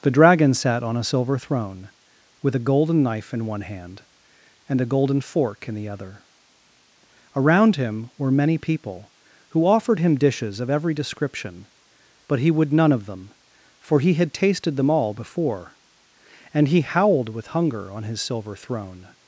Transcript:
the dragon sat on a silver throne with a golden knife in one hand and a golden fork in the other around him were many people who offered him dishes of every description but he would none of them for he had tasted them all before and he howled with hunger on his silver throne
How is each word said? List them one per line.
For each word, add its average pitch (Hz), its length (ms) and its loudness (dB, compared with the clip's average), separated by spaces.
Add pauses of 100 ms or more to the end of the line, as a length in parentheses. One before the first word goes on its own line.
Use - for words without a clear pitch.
the 143 80 4
dragon 151 440 8
sat 120 260 0
on 117 160 -4
a 120 60 -2
silver 131 340 -2
throne 104 540 -6 (520)
with 135 140 0
a 123 60 0
golden 147 420 2
knife 110 300 -4
in 113 120 -4
one 107 180 -6
hand 92 400 -14 (680)
and 131 100 0
a 127 60 0
golden 135 340 0
fork 131 480 -4
in 110 80 -8
the 104 140 -10
other 101 340 -14 (1120)
around 175 400 4
him 117 420 -4
were 135 140 -2
many 147 260 2
people 104 540 -8 (380)
who 165 180 2
offered 214 320 2
him 165 160 4
dishes 120 460 0
of 123 100 -4
every 151 220 -2
description 131 760 -8 (600)
but 139 100 0
he 143 100 2
would 156 220 2
none 156 220 4
of 107 140 -2
them 98 260 -14 (480)
for 151 180 2
he 170 140 2
had 160 200 0
tasted 180 440 -2
them 139 120 2
all 131 240 0
before 107 640 -6 (760)
and 151 160 4
he 175 100 4
howled 156 520 2
with 110 160 -10
hunger 117 440 -4
on 107 140 -10
his 110 160 -8
silver 107 340 -8
throne 92 540 -10 (180)